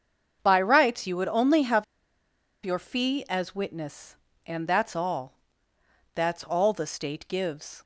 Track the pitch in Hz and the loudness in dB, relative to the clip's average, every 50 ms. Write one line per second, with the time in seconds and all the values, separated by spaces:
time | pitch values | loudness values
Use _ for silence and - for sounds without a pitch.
0 | _ _ _ _ _ _ _ _ _ 196 190 185 190 202 262 302 294 240 240 - | _ _ _ _ _ _ _ _ _ 4 4 4 4 4 6 6 6 4 0 -4
1 | - 185 180 175 190 175 - 226 247 269 320 320 277 233 240 214 208 _ _ _ | -6 -6 -4 -2 -2 -2 0 2 4 4 4 4 4 4 2 0 0 _ _ _
2 | _ _ _ _ _ _ _ _ _ _ _ _ - 190 180 180 - - - 247 | _ _ _ _ _ _ _ _ _ _ _ _ -4 -4 -4 -4 -4 -6 -4 -2
3 | 247 262 269 285 - - 185 185 180 - - 196 196 - - 165 156 147 - - | -2 0 -2 -4 -4 -4 -4 -4 -4 -4 -6 -6 -6 -6 -6 -8 -8 -8 -10 -16
4 | - - - _ _ _ _ _ _ - 165 165 165 160 180 202 220 - - 170 | -20 -20 -20 _ _ _ _ _ _ -10 -8 -6 -2 0 0 0 0 -2 -4 -4
5 | 170 185 170 139 127 - _ _ _ _ _ _ _ _ _ _ _ _ _ _ | -2 -2 -4 -4 -6 -10 _ _ _ _ _ _ _ _ _ _ _ _ _ _
6 | _ _ _ 170 165 170 170 - - 156 165 175 190 214 208 - 156 143 - - | _ _ _ -2 -2 -2 -2 -6 -8 -4 0 2 2 2 2 0 -6 -6 -6 -8
7 | - 139 147 160 - _ 180 185 190 170 143 151 - - - - _ | -8 -8 -8 -10 -10 _ -4 -4 -4 -4 -6 -8 -14 -18 -18 -20 _